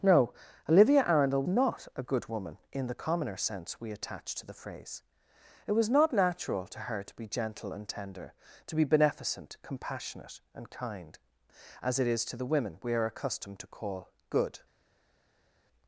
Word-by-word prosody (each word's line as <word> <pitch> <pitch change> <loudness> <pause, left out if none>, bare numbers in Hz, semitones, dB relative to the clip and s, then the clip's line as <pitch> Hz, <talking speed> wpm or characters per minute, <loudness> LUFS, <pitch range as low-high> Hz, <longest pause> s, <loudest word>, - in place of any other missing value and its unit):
No; 175 -11 +7 0.3
Olivia 215 - +9
Arundel 140 -5 +4
not 245 +8 +1
a 130 - -5
good 130 -4 -1
woman, 105 -3 -6
in 135 -2 -3
the 125 - -4
commoner 160 - -2
sense 95 0 -3
we 110 -2 -6
attach 105 - -6
to - - -6
the - - -12
phrase. - - -10 0.6
It - - -3
was 225 +1 +3
not 295 +2 +6
natural 180 - +1
to 110 - -10
her 110 -3 -4
to 100 - -15
be 115 - -8
gentle 110 -2 -4
and 105 0 -10
tender, 95 -2 -8 0.3
to - - -6
be 155 - +5
beneficent, 150 0 +2
compassionate, - - -8
and - - -12
kind, - - -8 0.6
as 125 +1 +1
it 130 - +3
is 115 -1 +1
to 120 - -6
the 130 - -4
women 125 - 0
we 120 -1 -1
are 115 -1 +2
accustomed 100 -3 -5
to - - -17
call 95 -4 -7 0.2
"good." - - 0
125 Hz, 170 wpm, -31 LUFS, 105-160 Hz, 0.6 s, Olivia